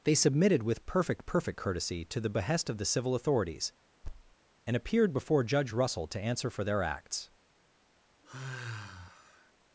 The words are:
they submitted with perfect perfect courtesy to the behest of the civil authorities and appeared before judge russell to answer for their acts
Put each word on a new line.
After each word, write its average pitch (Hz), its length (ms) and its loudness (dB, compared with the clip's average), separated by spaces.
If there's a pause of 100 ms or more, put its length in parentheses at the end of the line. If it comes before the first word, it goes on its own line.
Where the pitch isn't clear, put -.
they 151 120 4
submitted 151 480 6
with 113 240 -2
perfect 170 400 0
perfect - 320 0
courtesy 87 460 -2
to - 140 -6
the 110 100 -2
behest 117 420 -2
of 107 80 -6
the 101 60 -2
civil 127 280 0
authorities 110 580 0 (920)
and 117 100 0
appeared 208 380 2
before 131 300 2
judge 135 280 0
russell 110 360 0
to 98 140 -6
answer 120 280 -2
for 104 160 -2
their 101 160 2
acts - 480 -4 (2500)